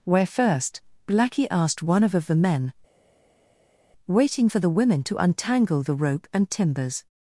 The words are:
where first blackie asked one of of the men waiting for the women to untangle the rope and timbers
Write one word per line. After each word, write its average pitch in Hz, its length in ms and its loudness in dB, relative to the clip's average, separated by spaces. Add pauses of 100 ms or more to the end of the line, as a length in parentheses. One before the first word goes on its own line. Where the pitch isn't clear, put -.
where 185 220 2
first 185 560 -2 (260)
blackie 247 440 0
asked 165 320 -2
one 175 200 2
of 190 120 0
of 165 100 0
the 165 100 0
men 156 380 0 (1300)
waiting 233 420 2
for 214 140 2
the 175 100 2
women 175 340 2
to - 120 -6
untangle 180 680 0
the 143 140 -2
rope 143 380 -2
and 196 160 0
timbers 139 560 -4 (160)